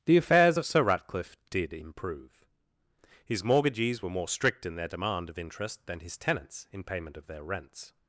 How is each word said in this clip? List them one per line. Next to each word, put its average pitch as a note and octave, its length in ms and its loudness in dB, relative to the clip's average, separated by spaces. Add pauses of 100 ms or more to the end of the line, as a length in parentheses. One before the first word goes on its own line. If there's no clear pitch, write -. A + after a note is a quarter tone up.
The E3+ 120 8
affairs E3+ 420 6
of D#3+ 80 -2
Sir D#3 180 2
Ratcliffe F#2 540 0 (140)
did F2 220 -2
improve. D#2+ 720 -10 (800)
His G2+ 180 -4
mortgagees A#2+ 600 2
were F#2 80 -6
more F2+ 200 -4
strict - 360 0
in E2+ 120 -6
their E2+ 100 -4
demand F2+ 420 -4
of E2 80 -12
interest F2 500 -10
than E2+ 140 -10
his F2 160 -14
tenants - 540 -6
in F#2+ 120 -12
payment E2 340 -8
of D2+ 80 -16
their D2+ 180 -14
rents. E2 520 -10 (140)